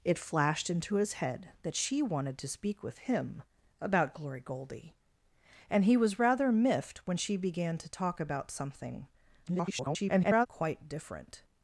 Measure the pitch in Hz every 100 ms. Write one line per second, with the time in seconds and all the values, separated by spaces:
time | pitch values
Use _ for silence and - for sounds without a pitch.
0 | - 165 - 160 147 156 - 175 - 202
1 | 202 - 131 123 - - - - - 277
2 | 269 151 139 135 135 - 202 208 - -
3 | - 233 - - - _ _ _ 190 190
4 | 147 - 147 131 123 131 135 - 160 _
5 | _ _ _ _ _ - - 202 196 247
6 | 226 196 240 254 269 220 254 143 - -
7 | - 175 - 196 185 170 170 165 - -
8 | 185 170 151 139 - - 139 - 123 -
9 | - _ _ _ - 175 175 190 151 160
10 | 196 190 185 220 240 - 160 - 151 147
11 | - 80 - - _ _